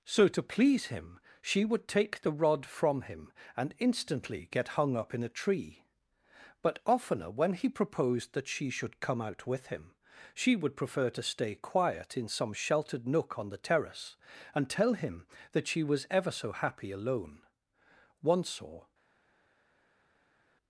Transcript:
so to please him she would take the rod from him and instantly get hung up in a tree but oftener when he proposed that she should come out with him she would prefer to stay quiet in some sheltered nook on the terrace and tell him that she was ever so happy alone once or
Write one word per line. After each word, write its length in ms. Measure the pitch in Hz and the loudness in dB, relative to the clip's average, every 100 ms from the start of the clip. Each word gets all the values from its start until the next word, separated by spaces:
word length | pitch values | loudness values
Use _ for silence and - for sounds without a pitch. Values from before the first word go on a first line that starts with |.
so 240 | - - 190 | 0 6 6
to 160 | - | 4
please 420 | - - 277 262 | -2 4 6 6
him 340 | - 104 82 90 _ - | 0 -8 -10 -18 _ -12
she 240 | - 196 | -2 0
would 220 | 214 226 - | 2 0 2
take 340 | 208 214 - | 0 0 0
the 100 | - | -2
rod 340 | 151 156 151 | 4 4 4
from 380 | 131 - 156 139 | -2 2 2 2
him 280 | - 82 76 - - | -4 -12 -14 -20 -10
and 200 | - 139 - | -4 -4 2
instantly 680 | 247 - - 135 - 104 87 | 2 2 -2 -4 -4 -10 -2
get 320 | 123 123 - | -2 0 2
hung 180 | 147 | 2
up 180 | 120 107 | 2 -2
in 100 | 120 | -4
a 60 | 117 | -4
tree 540 | - - 190 78 - _ _ _ _ _ - - _ | -2 0 0 -4 -16 _ _ _ _ _ -20 -20 _
but 180 | 170 - | 0 0
oftener 440 | - 247 - 127 - | 2 2 2 -2 -2
when 240 | 107 175 | 2 2
he 160 | 180 262 | 2 -2
proposed 640 | - 202 - 131 123 - | 0 -2 2 2 2 -2
that 140 | 147 - | -8 -6
she 220 | - 139 | -6 -4
should 320 | - 113 - | -4 -8 -6
come 200 | - 123 | -4 -2
out 240 | 110 90 | -4 -8
with 220 | - 131 - | -4 -4 -4
him 280 | 80 78 _ _ - - | -10 -12 _ _ -20 -18
she 220 | - 254 | 0 2
would 220 | 233 147 - | 2 0 -2
prefer 320 | 139 - 123 | -4 0 0
to 120 | - | -2
stay 320 | - - 113 | -8 -4 -6
quiet 600 | 101 - 185 175 82 87 131 | -6 -2 2 2 -2 -6 -6
in 100 | 110 | -4
some 260 | - 120 | -4 -4
sheltered 540 | 104 - 151 151 135 117 | -4 0 0 0 -6 0
nook 300 | 156 - - | 0 0 -8
on 120 | 104 | -8
the 80 | 101 | -10
terrace 600 | - 165 107 - - - - - - | 0 0 0 -10 -16 -18 -20 -20 -4
and 140 | 147 135 | -2 -2
tell 240 | - 233 | 2 2
him 340 | 214 107 87 - - - | 2 -4 -8 -14 -20 -4
that 160 | 160 - | -2 0
she 160 | 170 | -2
was 240 | 151 143 - | 2 0 2
ever 220 | 190 180 | 0 0
so 200 | - 113 | -4 -8
happy 400 | - 147 - 98 | -4 -4 -4 -10
alone 540 | 98 117 127 82 73 _ _ _ _ _ - _ _ | -6 -2 -4 -4 -16 _ _ _ _ _ -20 _ _
once 400 | 143 180 - - | 2 2 0 -8
or 280 | 151 160 - _ _ _ _ _ _ _ _ _ _ _ _ _ _ _ _ _ | -12 -14 -18 _ _ _ _ _ _ _ _ _ _ _ _ _ _ _ _ _